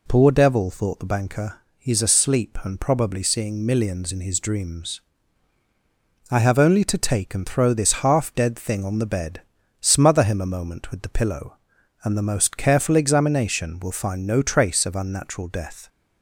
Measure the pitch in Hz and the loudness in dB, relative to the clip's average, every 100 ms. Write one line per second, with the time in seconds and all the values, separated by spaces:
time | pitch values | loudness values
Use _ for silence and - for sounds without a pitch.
0 | - 120 139 139 139 123 92 - 98 - | 2 6 6 6 4 4 -2 -4 -6 -4
1 | 92 101 98 - 104 - _ _ 131 110 | -6 -4 -4 -8 -10 -12 _ _ -4 0
2 | 113 - - 135 107 - 98 98 - 127 | 2 2 2 0 -2 -6 -8 -6 -2 0
3 | 110 98 98 - 107 107 110 127 107 90 | 0 -2 -4 -4 -4 -4 0 0 0 -4
4 | 87 95 92 90 107 107 90 85 82 - | -6 -6 -4 -4 -4 -4 -4 -8 -10 -12
5 | _ _ _ _ _ _ _ _ _ _ | _ _ _ _ _ _ _ _ _ _
6 | _ _ _ 123 120 123 151 196 196 - | _ _ _ 2 4 6 6 4 2 -2
7 | - 113 95 98 90 - 123 113 98 - | 0 -2 -2 -6 -4 0 2 2 0 2
8 | 131 156 - - 120 117 - 104 98 107 | 2 2 0 -2 -2 -2 -6 -4 -2 -4
9 | 110 101 80 90 _ _ _ _ - - | -2 -4 -6 -10 _ _ _ _ 0 6
10 | 147 156 104 101 92 92 87 87 - 92 | 6 6 2 0 -4 -6 -8 -10 -10 -12
11 | - - 110 73 - _ _ _ _ _ | -4 -2 0 -4 -10 _ _ _ _ _
12 | 110 104 104 101 - - 139 143 - 160 | -2 0 0 0 -2 0 2 2 4 2
13 | 143 147 147 147 107 - 82 85 92 - | 4 2 2 0 -2 -4 -6 -8 -8 -6
14 | 104 92 95 120 139 160 104 - - 95 | -6 -4 0 0 2 2 2 0 -2 -4
15 | 95 95 - - 87 90 76 - - _ | -6 -6 -8 -10 -8 -8 -10 -16 -20 _
16 | _ _ | _ _